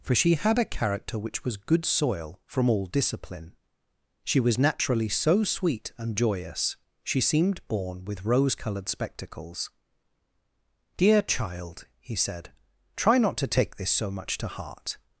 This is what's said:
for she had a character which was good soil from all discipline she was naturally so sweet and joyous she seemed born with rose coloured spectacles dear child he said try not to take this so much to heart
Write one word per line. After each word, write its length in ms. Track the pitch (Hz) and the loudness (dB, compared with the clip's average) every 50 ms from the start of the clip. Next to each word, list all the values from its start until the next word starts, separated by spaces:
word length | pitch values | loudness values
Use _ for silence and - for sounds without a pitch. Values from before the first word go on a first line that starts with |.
for 140 | _ - - | _ 0 0
she 200 | - - 170 170 | 2 4 4 2
had 220 | 151 - 214 220 | 4 2 2 2
a 80 | 247 220 | 2 0
character 540 | - - - 120 107 101 101 - - - 107 | 0 0 0 0 0 -2 -2 -4 -6 -6 -4
which 260 | 101 113 - - - | -6 -4 -6 -4 -4
was 120 | 131 107 | -4 -6
good 280 | 101 _ - 160 170 160 | -6 _ 2 2 2 4
soil 540 | - - - 151 131 101 85 80 78 82 _ _ | 0 0 2 2 2 0 -2 -4 -8 -10 _ _
from 240 | _ - 131 127 127 | _ 0 2 4 4
all 160 | 113 101 98 | 4 2 0
discipline 680 | 90 - 139 135 - - - - - 92 82 82 82 - _ _ _ _ _ _ _ _ _ _ _ _ _ _ | 0 0 0 0 0 -4 -6 -8 -10 -10 -10 -10 -14 -18 _ _ _ _ _ _ _ _ _ _ _ _ _ _
she 160 | - - 135 | 2 2 4
was 180 | 117 123 110 | 4 4 4
naturally 520 | 120 135 151 - - - - 127 117 113 107 | 4 2 2 2 0 -2 0 0 0 0 -2
so 340 | - - - 151 175 220 214 | -2 0 2 4 4 4 2
sweet 500 | - - - 190 175 123 110 _ - _ | 0 -2 0 0 -2 -2 -2 _ -14 _
and 200 | - 113 113 107 | -6 -6 -4 0
joyous 580 | 101 120 110 101 92 87 82 - - - - - _ _ _ _ _ _ | 0 2 2 0 -2 -4 -8 -6 -4 -4 -4 -4 _ _ _ _ _ _
she 180 | - - 135 | -2 0 0
seemed 440 | - - - 151 170 196 190 - - | 2 4 4 4 4 2 0 -2 -4
born 380 | _ 110 101 92 92 92 90 92 | _ -2 -2 -2 -4 -6 -8 -6
with 200 | 98 104 95 95 | -6 -6 -4 0
rose 300 | 110 120 131 139 139 - | 2 4 4 4 2 0
coloured 320 | - - 113 101 98 95 | -2 -4 -4 -4 -4 -4
spectacles 840 | - - - 120 - - - - - - - 80 85 87 - - - _ _ _ _ _ _ _ _ _ _ _ _ _ _ _ _ _ _ _ _ _ _ _ _ _ | -6 -6 -6 -6 -8 -6 -12 -12 -12 -10 -12 -12 -10 -8 -10 -10 -10 _ _ _ _ _ _ _ _ _ _ _ _ _ _ _ _ _ _ _ _ _ _ _ _ _
dear 240 | - 180 208 214 214 | 4 4 6 6 6
child 640 | 202 - - - 110 92 90 87 87 87 85 - - _ _ _ | 4 2 -2 -2 -2 -4 -4 -8 -8 -10 -12 -14 -20 _ _ _
he 160 | _ - - | _ -6 -4
said 360 | - - - 92 85 82 - - _ _ _ _ _ _ _ _ | -2 -2 -4 -4 -8 -10 -14 -20 _ _ _ _ _ _ _ _
try 220 | - - - 247 | 0 2 4 4
not 200 | 262 233 180 127 | 4 4 2 0
to 100 | - 131 | -2 -4
take 280 | 120 - - 113 - - | 0 2 2 2 2 -2
this 160 | - 95 - | -8 -4 -2
so 200 | - - 113 98 | -2 -2 -2 -4
much 260 | 98 98 - - - - | -4 -6 -6 -6 -6 -4
to 80 | 113 | -4
heart 500 | 92 - - 85 73 - - _ - - - _ _ _ _ | -6 -6 -8 -10 -10 -12 -10 _ -10 -10 -10 _ _ _ _